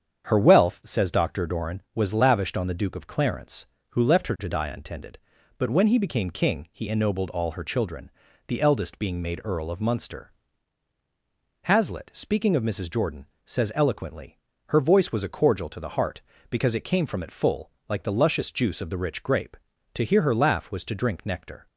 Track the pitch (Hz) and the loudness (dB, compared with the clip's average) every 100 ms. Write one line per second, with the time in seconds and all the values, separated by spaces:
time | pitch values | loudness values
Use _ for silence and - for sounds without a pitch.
0 | _ _ - 107 117 180 87 - - - | _ _ 0 4 8 8 6 -2 -4 0
1 | 92 95 82 - 85 85 80 95 _ - | 2 2 0 -2 -4 -4 -4 -8 _ -2
2 | 98 110 127 110 95 - 92 87 101 - | 0 4 4 4 0 -2 -2 -2 -2 -4
3 | - - 139 67 - - - _ _ 127 | -6 -2 0 -2 -6 -8 -8 _ _ 0
4 | 120 175 - 101 87 82 76 58 - 78 | 4 4 2 -4 -2 -2 -4 -8 -10 -12
5 | 55 - _ _ _ _ 123 139 214 240 | -12 -18 _ _ _ _ 0 2 4 2
6 | 202 120 92 - 160 78 78 _ 85 110 | 2 -2 -2 0 -2 -2 -10 _ -2 0
7 | 107 95 92 90 85 80 80 127 101 73 | 2 0 -2 -2 -4 -4 -4 -2 -2 -6
8 | - _ _ _ - 123 147 131 87 - | -14 _ _ _ -8 2 2 2 -2 -4
9 | 101 87 85 85 107 87 80 87 110 120 | -4 -2 -4 -4 -4 -4 -4 -2 -2 -2
10 | - 65 - _ _ _ _ _ _ _ | -4 -10 -16 _ _ _ _ _ _ _
11 | _ _ _ _ _ _ - 208 160 90 | _ _ _ _ _ _ 2 2 2 -6
12 | - - - 214 214 156 110 101 87 117 | -8 -10 -2 0 2 2 0 -2 -2 0
13 | 90 71 69 _ - - 107 151 147 - | -2 -4 -16 _ -6 -2 0 2 0 0
14 | 80 78 69 _ _ _ _ 151 135 196 | -8 -12 -16 _ _ _ _ 2 6 4
15 | 185 107 92 - 151 95 80 - 76 - | 4 -2 -4 2 2 2 -4 -8 -6 -2
16 | 98 - _ _ _ 120 131 110 - 185 | -2 -4 _ _ _ -2 0 -2 -2 -2
17 | 151 98 82 - 143 78 - _ _ 104 | 0 -4 -6 0 0 0 -10 _ _ -4
18 | - 101 156 - - - 120 - 87 90 | -2 2 2 0 -4 -2 -2 -2 -6 -4
19 | 90 - - 120 - - _ _ _ - | -4 -6 -2 -2 -2 -18 _ _ _ -4
20 | 113 208 151 113 143 92 - 95 - 98 | 2 2 2 2 2 2 -4 -8 -6 -2
21 | 123 85 107 90 - 65 _ | -2 -2 -6 -6 -8 -18 _